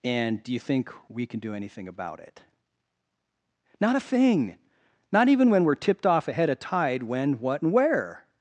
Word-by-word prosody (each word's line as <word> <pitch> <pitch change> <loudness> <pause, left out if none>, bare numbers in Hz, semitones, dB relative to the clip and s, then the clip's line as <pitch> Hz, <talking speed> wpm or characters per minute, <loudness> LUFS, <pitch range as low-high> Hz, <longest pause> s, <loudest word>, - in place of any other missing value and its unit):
And 115 -3 -2
do 125 - -11
you 125 - -3
think 130 -1 -3 0.2
we 120 +1 -7
can 115 -2 -9
do 110 -1 -9
anything 100 -1 -12
about 90 - -11
it? - - -23 1.4
Not 225 +5 +2
a 275 - +1
thing! 255 -2 +1 0.5
Not 215 +5 +5
even 260 -2 +6
when 190 -5 +4
we're 145 -2 +3
tipped 200 +6 -2
off 170 -5 +2
ahead 165 -1 0
of 135 - -2
tide 130 -9 -2
when, 130 +3 -2
what, 135 +6 -3
and 160 - +1
where! 275 +6 +1
140 Hz, 185 wpm, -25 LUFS, 120-200 Hz, 1.4 s, even